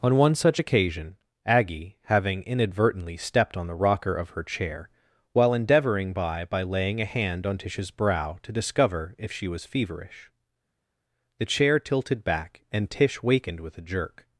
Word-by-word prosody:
On 125 +1 +5
one 145 +3 +7
such 165 +2 +3
occasion, 90 - 0 0.3
Aggie 95 -6 +2
having 100 -3 +1
inadvertently 105 -6 0
stepped - - +1
on 85 -1 -6
the 85 - -8
rocker 100 +2 +1
of - - -6
her - - -8
chair - - -6 0.4
while 120 0 +6
endeavoring 115 -6 +3
by 85 -3 -3
by 95 +2 -2
laying 95 +4 -2
a - - +1
hand 100 -4 -3
on 100 0 -2
Tish's 95 0 -7
brow 90 -6 -1
to - - -12
discover 95 -5 0
if 110 0 -9
she 100 - -6
was 85 -2 -7
feverish, - - -6 1.1
the - - -1
chair 145 +1 +4
tilted 135 -5 -2
back 80 +3 -3
and 105 -1 -1
Tish 140 -5 +1
wakened 120 -9 +1
with 80 -1 -13
a 85 - -14
jerk. 95 +2 -6
100 Hz, 165 wpm, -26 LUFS, 90-120 Hz, 1.1 s, one